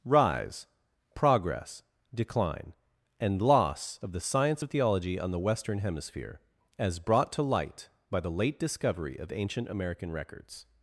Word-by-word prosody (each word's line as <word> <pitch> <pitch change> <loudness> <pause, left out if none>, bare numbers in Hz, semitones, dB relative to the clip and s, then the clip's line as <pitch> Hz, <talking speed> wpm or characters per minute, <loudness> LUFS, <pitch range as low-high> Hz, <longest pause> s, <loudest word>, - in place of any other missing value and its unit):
RISE, - - +4 0.5
PROGRESS, - - +2 0.3
DECLINE, - - -2 0.5
AND 100 -1 0
LOSS 130 +3 +4
OF 90 - -9
THE 90 - -4
SCIENCE 140 - +2
OF 150 - -5
THEOLOGY 95 - +1
ON 90 0 -3
THE 90 - -2
WESTERN 110 +1 -1
HEMISPHERE, 95 -8 -6 0.4
AS 90 -3 -1
BROUGHT 110 +7 +3
TO 150 - +1
LIGHT 135 -2 -2 0.2
BY - - 0
THE 90 - -4
LATE 135 - 0
DISCOVERY 100 - -2
OF - - -11
ANCIENT 105 +4 -3
AMERICAN 90 -3 -5
RECORDS. 75 -4 -11
100 Hz, 145 wpm, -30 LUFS, 90-125 Hz, 0.5 s, RISE